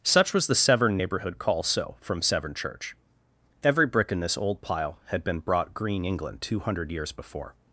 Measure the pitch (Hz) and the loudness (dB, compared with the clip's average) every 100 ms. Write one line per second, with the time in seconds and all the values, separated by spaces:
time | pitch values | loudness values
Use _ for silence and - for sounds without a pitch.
0 | - 180 185 196 - 127 - 120 117 98 | 4 4 4 2 2 4 6 6 4 2
1 | 92 95 95 87 - 82 - - - - | 0 -2 -4 -2 0 0 0 -2 -4 -12
2 | - 90 - 82 76 71 65 62 - - | -6 -2 0 0 -2 -8 -8 -10 -14 -14
3 | _ _ _ _ _ _ 147 143 143 113 | _ _ _ _ _ _ 2 4 4 2
4 | 101 92 85 - 101 101 - 82 76 - | 2 0 -2 -2 -2 -4 -4 -2 -2 -6
5 | - 90 90 82 85 90 78 - 107 98 | -6 -4 -2 -4 0 0 0 -4 -4 -2
6 | 90 90 73 - - 110 110 92 78 80 | -2 -4 -6 -8 -4 -2 -2 -4 -4 -6
7 | 76 - - 78 67 - _ | -6 -10 -12 -10 -12 -16 _